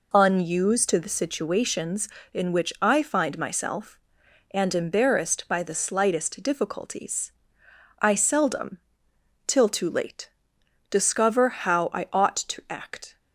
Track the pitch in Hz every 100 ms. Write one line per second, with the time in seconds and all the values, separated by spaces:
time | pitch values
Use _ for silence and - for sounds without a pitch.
0 | _ 202 196 190 170 175 196 233 - 180
1 | 160 - 170 - 156 185 - - 165 202
2 | - - - - 175 175 165 - 202 294
3 | 294 196 160 170 147 - - 175 - -
4 | _ _ _ _ _ 196 190 180 170 196
5 | 269 240 - - - 175 165 160 - 190
6 | 196 165 - - 226 277 202 - - -
7 | - - - _ _ _ - - - _
8 | 214 202 - 294 285 - - 185 _ _
9 | _ _ _ _ - 277 214 - 175 131
10 | - - - _ _ _ _ _ _ 196
11 | - - 226 233 247 - 190 175 170 -
12 | 180 196 196 - - - - - - -
13 | - _ _